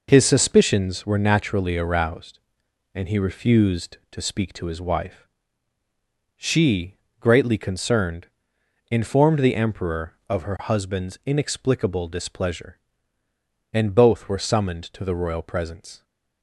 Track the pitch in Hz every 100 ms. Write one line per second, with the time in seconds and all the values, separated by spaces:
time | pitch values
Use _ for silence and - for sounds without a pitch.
0 | - 139 - 135 - 220 - 104 92 90
1 | - 101 104 104 - 104 90 87 85 85
2 | 80 82 - _ _ _ _ _ _ -
3 | 95 104 95 - 123 117 101 87 - -
4 | _ - - - 95 - 87 82 87 82
5 | 90 - _ _ _ _ _ _ _ _
6 | _ _ _ _ - 147 160 95 90 _
7 | _ _ 117 123 135 107 - 92 - 117
8 | 90 85 - _ _ _ _ _ _ 117
9 | 113 135 151 156 131 - 113 101 87 80
10 | 82 _ _ 101 92 95 - 107 92 98
11 | 92 - - 143 - - 131 127 107 90
12 | 85 87 - - 92 82 - _ _ _
13 | _ _ _ _ _ _ _ 110 110 95
14 | 120 104 - 98 - 110 98 85 - -
15 | 95 87 85 82 - 92 82 85 - -
16 | _ _ _ _